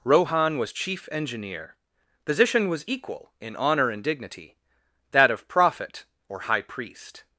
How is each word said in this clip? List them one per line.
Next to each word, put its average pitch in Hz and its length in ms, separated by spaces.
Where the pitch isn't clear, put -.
Rohan 156 540
was 113 160
Chief - 380
Engineer, 107 640
position 202 440
was 160 160
equal 240 460
in 110 140
honor 139 340
and 104 120
dignity 110 540
that 135 180
of - 180
Prophet - 580
or 95 100
High 110 220
Priest. - 600